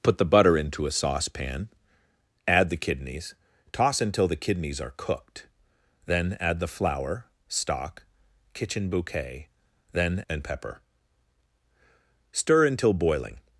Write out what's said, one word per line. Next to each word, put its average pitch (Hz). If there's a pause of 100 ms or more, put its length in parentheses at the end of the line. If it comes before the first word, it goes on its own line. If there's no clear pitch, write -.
Put 107
the 98
butter 90
into 76
a 73
saucepan, 67 (800)
add 90
the 78
kidneys, 67 (360)
toss 135
until 104
the 82
kidneys 76
are 64
cooked, - (640)
then 87
add 85
the 85
flour, 78 (200)
stock, - (520)
kitchen 101
bouquet, 78 (440)
then 87
and 76
pepper; - (1500)
stir 160
until 127
boiling. 76 (220)